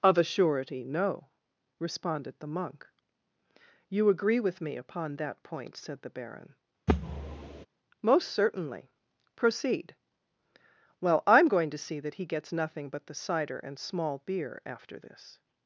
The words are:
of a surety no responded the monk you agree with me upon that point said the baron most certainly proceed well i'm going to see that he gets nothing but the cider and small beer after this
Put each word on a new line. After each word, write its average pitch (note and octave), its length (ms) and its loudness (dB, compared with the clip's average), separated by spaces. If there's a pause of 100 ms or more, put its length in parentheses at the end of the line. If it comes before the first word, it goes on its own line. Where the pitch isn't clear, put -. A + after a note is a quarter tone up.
of F#3+ 140 8
a E3+ 60 6
surety C#3 600 2
no D#3 460 -2 (480)
responded D#3 640 -4
the D3+ 80 -10
monk D3+ 420 -6 (960)
you G#3 220 4
agree G3+ 300 4
with G3 200 -2
me D3+ 160 -4
upon D3 420 -6
that C#3+ 260 -6
point - 340 -10
said C#3 240 -12
the B2+ 80 -12
baron - 460 -12 (1500)
most C4+ 260 6
certainly E3 600 -2 (480)
proceed - 580 0 (1040)
well E3+ 260 2
i'm C4 220 10
going F3 220 4
to D3 100 -8
see D3+ 220 -8
that D3 140 -8
he F#3 100 -6
gets D#3 260 -6
nothing D#3 380 -4
but C#3+ 180 -10
the C#3+ 80 -14
cider D3+ 440 -4
and C#3 200 -12
small D#3 460 -4
beer E3+ 400 -4
after - 340 -12
this - 400 -20 (280)